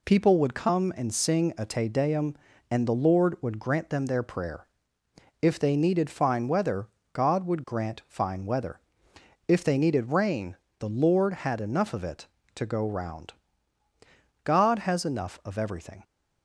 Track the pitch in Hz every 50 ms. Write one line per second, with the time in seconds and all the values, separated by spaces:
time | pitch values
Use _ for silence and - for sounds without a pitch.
0 | _ - 196 196 202 208 190 165 147 127 - - - - 175 185 185 185 - -
1 | 127 113 104 - - - 160 165 170 170 - - 110 - - 123 113 113 113 135
2 | 143 151 151 151 147 151 143 - _ _ _ _ _ _ 120 123 120 117 117 120
3 | 139 160 170 175 180 180 170 - - 120 110 107 - 127 139 160 - _ - 143
4 | 135 127 127 123 120 - - - 87 82 73 - - _ _ _ _ _ _ _
5 | _ _ _ - _ _ _ _ - 165 156 - 151 143 143 147 156 180 185 165
6 | 156 135 - - 151 131 123 117 117 123 156 196 202 156 98 98 104 _ _ _
7 | _ _ _ - 127 143 170 190 185 175 175 160 131 - 120 113 110 110 110 -
8 | _ _ - - 107 95 95 95 95 98 120 135 110 85 - - _ _ _ _
9 | _ _ _ - - _ _ _ _ - 170 175 - 160 143 135 151 165 151 135
10 | 113 120 147 180 214 214 165 110 95 87 85 _ _ _ _ _ - 107 107 120
11 | 151 165 180 185 190 196 185 - - 139 120 110 107 104 117 175 208 208 - 101
12 | 90 85 78 - - _ _ _ _ _ _ - 123 95 117 110 107 107 104 92
13 | 90 85 80 80 80 - - _ _ _ _ _ _ _ _ _ _ _ _ _
14 | _ _ _ _ _ _ _ _ _ - 151 175 202 226 233 208 - 190 180 175
15 | - 165 135 107 92 92 - - _ 107 95 107 110 104 98 85 - - - -
16 | - _ _ _ _ _ _ _